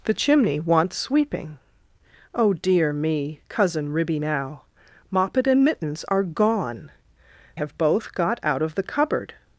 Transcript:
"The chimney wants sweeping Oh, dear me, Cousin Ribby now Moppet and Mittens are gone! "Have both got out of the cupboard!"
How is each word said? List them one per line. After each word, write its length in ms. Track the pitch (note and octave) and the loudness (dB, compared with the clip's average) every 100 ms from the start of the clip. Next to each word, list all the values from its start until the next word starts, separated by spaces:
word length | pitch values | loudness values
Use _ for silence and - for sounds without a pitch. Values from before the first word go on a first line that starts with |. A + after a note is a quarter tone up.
"The 80 | - | -2
chimney 440 | G#3 - D4 G3+ D3+ | -2 2 4 4 0
wants 380 | D#3+ E3 F#3 - | 2 2 2 -4
sweeping 640 | - C#4+ C#4+ - D#3 D3+ _ _ _ _ _ _ _ | 0 0 0 -4 -8 -16 _ _ _ _ _ _ _
Oh, 200 | - G#3+ | 0 0
dear 380 | F#3 F#3 F3+ D#3 | 2 2 2 2
me, 500 | D3 D#3 D#3 C#3+ D3+ _ | 0 0 -2 -4 -8 _
Cousin 420 | - F#3+ D#3 D3 | 0 0 0 -2
Ribby 260 | D3+ E3 D3+ | -2 -2 -2
now 460 | D3+ D3 C3+ C#3 _ _ _ _ _ | -2 -2 -4 -10 _ _ _ _ _
Moppet 360 | F#3 F#3+ C4 C4 | -2 0 0 2
and 180 | C4 | 4
Mittens 400 | C4+ - D#3 D#3 - | 4 2 -4 -6 -2
are 140 | G3 | -2
gone! 680 | F#3+ D#3 G#3+ A3+ B2+ A#2+ D3 _ _ _ _ - - | -2 0 2 2 -2 -6 -12 _ _ _ _ -20 -20
"Have 220 | - D3 - | -8 -8 0
both 380 | D#3 G3 - | 2 2 -2
got 240 | - E3+ A#3 | -4 -2 0
out 200 | D#3 C#3 | -2 0
of 140 | D#3 | -2
the 80 | D#3 | -2
cupboard!" 500 | F#3 - D4 B2 G2+ - _ | -4 -2 0 0 -4 -16 _